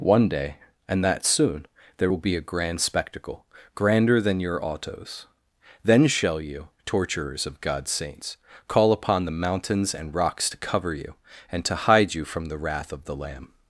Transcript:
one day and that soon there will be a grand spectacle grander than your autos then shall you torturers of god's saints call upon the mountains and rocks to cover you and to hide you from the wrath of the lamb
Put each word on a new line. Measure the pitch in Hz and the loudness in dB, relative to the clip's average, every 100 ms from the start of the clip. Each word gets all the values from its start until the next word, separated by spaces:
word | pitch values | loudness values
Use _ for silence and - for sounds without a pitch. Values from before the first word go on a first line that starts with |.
one | 69 110 110 | 6 4 4
day | 73 71 - - _ - | 0 -6 -10 -20 _ -4
and | 95 | 0
that | 92 85 - | 0 0 0
soon | - 143 76 - _ - _ | 2 2 0 -12 _ -20 _
there | 143 | 0
will | 131 | 0
be | 98 87 | -2 -4
a | 78 | -4
grand | 87 85 85 | -4 -4 -2
spectacle | - 90 - - - - _ - - | -2 -2 -4 -12 -12 -14 _ -20 -20
grander | - 104 110 113 120 | 0 4 4 6 4
than | 104 92 | 2 0
your | 87 82 | -2 -4
autos | - 76 - - - - - _ _ _ - - | -6 -8 -10 -12 -14 -16 -18 _ _ _ -20 -4
then | 110 117 151 | 6 8 8
shall | - 95 80 | 4 0 -2
you | 76 69 82 _ | -6 -10 -12 _
torturers | - 101 90 - 69 65 | -2 0 0 -2 -6 -6
of | 78 71 | -8 -6
god's | 78 69 67 | -4 -4 -4
saints | - 76 - - - _ - - | -6 -8 -10 -14 -14 _ -20 0
call | 117 110 | 4 6
upon | 107 - 95 | 4 2 0
the | 85 | 0
mountains | 80 87 92 - 101 98 | -2 -2 -2 -2 0 0
and | - 80 | -4 -6
rocks | 82 85 - - | -2 -2 -2 -6
to | - | -6
cover | - 101 87 | -4 -2 -2
you | 76 - - _ - - | -6 -10 -16 _ -20 -8
and | 87 | -6
to | - | -4
hide | 90 - 110 98 | -2 6 6 6
you | 82 71 | -2 -6
from | 85 80 | -8 -8
the | 76 | -6
wrath | 78 76 - | -4 -6 -8
of | 76 71 | -12 -10
the | 71 | -10
lamb | 71 69 - _ | -8 -12 -16 _